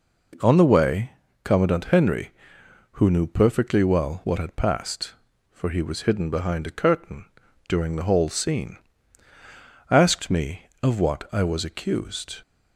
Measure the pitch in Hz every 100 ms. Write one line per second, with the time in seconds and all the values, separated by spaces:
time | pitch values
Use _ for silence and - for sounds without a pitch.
0 | _ _ _ - 110 160 160 92 69 85
1 | 123 _ _ _ - 92 92 85 - 180
2 | 127 60 - _ - - - _ _ -
3 | 101 87 82 - 110 - 123 104 95 90
4 | 73 85 - 92 82 - 107 71 - -
5 | - _ _ _ _ _ 87 87 78 80
6 | - 104 82 80 90 85 78 - 165 165
7 | - - - _ _ _ - 87 82 80
8 | 90 92 78 - - 147 67 - _ _
9 | _ _ _ - - - - _ _ 131
10 | 175 - - 90 71 87 _ _ 131 113
11 | 80 73 - 107 87 82 80 - - -
12 | - - - - _ _ _